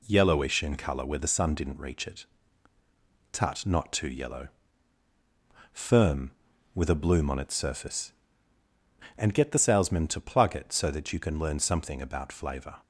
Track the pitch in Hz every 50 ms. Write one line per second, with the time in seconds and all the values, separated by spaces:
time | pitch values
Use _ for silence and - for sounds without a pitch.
0 | _ - 104 98 98 92 80 73 69 67 - - 82 73 71 - - - 67 65
1 | 65 69 73 69 - 78 - - 90 80 76 73 73 69 69 73 71 67 65 -
2 | - - - - - _ _ _ _ _ _ _ _ _ _ _ _ _ _ _
3 | _ _ _ _ _ _ - - 107 - - - - 101 87 80 - - - -
4 | - 69 64 64 64 62 64 64 65 67 _ _ _ _ _ _ _ _ _ _
5 | _ _ _ _ _ _ _ _ _ _ _ - - _ _ - - - 120 120
6 | 107 85 71 69 65 65 _ _ _ _ _ _ _ _ _ 92 85 80 85 73
7 | 73 85 87 82 76 69 67 65 - - - - - 71 65 - - 71 - -
8 | - - _ _ _ _ _ _ _ _ _ _ _ _ _ _ _ _ _ _
9 | - - _ - 107 107 101 - 147 - - 151 - - 107 101 92 - 95 85
10 | 80 78 - - - - - 131 117 98 - 76 - - - - - 78 71 78
11 | 73 - - 80 - 90 78 78 80 78 76 73 - - 90 82 - - 73 65
12 | 67 65 69 69 69 65 - - - 71 67 67 - 69 67 - _